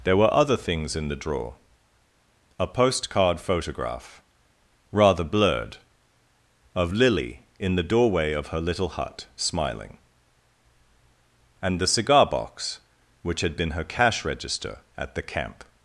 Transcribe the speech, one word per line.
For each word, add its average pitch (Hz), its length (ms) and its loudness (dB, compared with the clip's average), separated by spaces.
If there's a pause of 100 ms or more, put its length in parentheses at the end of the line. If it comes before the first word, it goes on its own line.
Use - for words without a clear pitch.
There 92 140 4
were 107 160 6
other 135 240 2
things 80 380 -4
in 78 140 -4
the 71 60 -4
drawer; 65 380 -6 (1040)
a 92 80 0
postcard 98 760 0
photograph, 71 800 -6 (760)
rather 98 300 6
blurred, 76 520 0 (1000)
of 90 200 0
Lily 98 480 2 (180)
in 92 160 -2
the 87 160 0
doorway 95 420 4
of 73 160 -4
her 82 120 -4
little 87 300 -2
hut, - 400 -8 (100)
smiling; 60 580 -6 (1700)
and 92 180 0
the 90 140 2
cigar 123 320 6
box - 540 -6 (420)
which 85 180 -4
had 80 160 -2
been 82 140 -2
her 80 160 -6
cash - 400 0
register - 540 -8 (180)
at 67 160 -8
the 80 80 -4
camp. - 420 -10 (200)